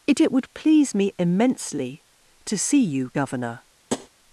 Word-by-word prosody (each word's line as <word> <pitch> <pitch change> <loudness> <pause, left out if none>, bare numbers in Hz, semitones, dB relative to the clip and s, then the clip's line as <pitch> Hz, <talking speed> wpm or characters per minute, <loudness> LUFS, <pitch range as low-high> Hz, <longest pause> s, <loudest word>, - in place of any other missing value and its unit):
It 285 - +4
it 320 - +5
would 260 -2 -1
please 305 -6 +4
me 200 0 +1
immensely 175 - -1 0.4
to 215 - -3
see 275 +9 +4
you 135 - -3
Governor. 125 -4 -5
195 Hz, 140 wpm, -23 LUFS, -, 0.4 s, it